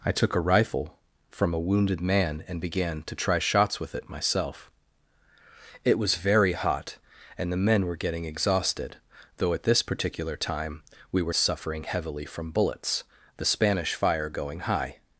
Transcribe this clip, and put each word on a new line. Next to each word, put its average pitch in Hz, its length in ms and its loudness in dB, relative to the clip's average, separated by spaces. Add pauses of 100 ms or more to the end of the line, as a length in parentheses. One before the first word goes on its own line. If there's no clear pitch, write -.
I - 80 2
took - 240 2
a 92 40 4
rifle 85 560 2 (340)
from 90 240 0
a 82 60 0
wounded 95 420 2
man 90 460 0
and 87 120 -6
began 85 440 -2
to - 120 -10
try 87 240 0
shots 104 400 2
with - 160 -8
it - 140 -6
myself - 600 -4 (1160)
It 120 120 6
was 107 180 0
very 95 380 4
hot 78 440 -2 (400)
and 90 140 -2
the 90 60 0
men 98 280 4
were 87 100 -2
getting 85 300 -4
exhausted, 85 720 -2 (400)
though 87 160 2
at 80 100 -4
this 117 180 4
particular 80 540 -4
time 78 460 -4 (300)
we 95 100 2
were 82 120 -2
suffering 80 500 -2
heavily 78 400 -4
from 82 260 -8
bullets, - 540 0 (320)
the - 80 -8
Spanish 95 500 2
fire 80 340 0
going 78 320 -6
high. 73 360 -2 (240)